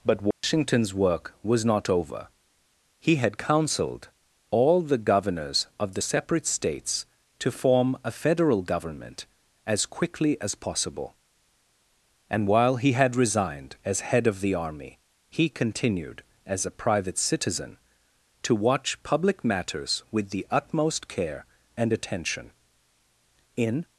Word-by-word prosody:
But - - +2
Washington's 115 0 +1
work 95 -4 0
was 115 +1 +2
not 105 -3 +1
over. 85 -6 -1 0.7
He 165 +1 +4
had 115 -7 0
counseled 150 - 0 0.4
all 140 +12 +5
the 145 -5 +1
Governors 100 - +1
of 105 -2 -3
the - - -4
separate - - 0
States - - 0 0.3
to - - 0
form 130 0 +3
a 115 - -3
Federal 150 - +2
Government 80 -8 -6 0.4
as - - +2
quickly 155 -3 -1
as 105 - -2
possible, - - -4 1.2
and 105 0 0
while 120 +5 +5
he 140 +3 +3
had 130 -1 +4
resigned 100 - 0
as 100 0 -1
head 120 -2 +2
of 100 -4 +1
the 100 -1 +1
army, 80 -3 -8 0.3
he 160 +1 +2
continued, 110 - -3 0.2
as 95 -1 -1
a - - -5
private 100 -5 -1
citizen, - - 0 0.7
to 120 - +3
watch 130 +6 +1
public 195 +6 +1
matters 100 -7 -1
with 105 -2 -2
the 95 -2 -5
utmost 155 +2 0
care - - -5 0.3
and 115 -1 0
attention. 100 -6 -3 1.0
In 120 +7 -1
110 Hz, 130 wpm, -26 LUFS, 95-135 Hz, 1.2 s, all